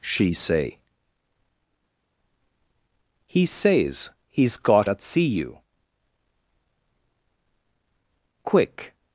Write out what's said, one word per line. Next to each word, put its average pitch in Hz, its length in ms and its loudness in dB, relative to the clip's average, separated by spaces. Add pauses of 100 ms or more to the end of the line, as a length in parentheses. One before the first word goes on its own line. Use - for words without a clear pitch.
she 90 320 -2
say. 80 460 -4 (2500)
"He 180 200 0
says 127 640 0 (200)
he's 123 280 0
got 104 320 4
at 101 140 -4
see 170 260 -2
you 76 320 -6 (2750)
quick - 500 -2 (220)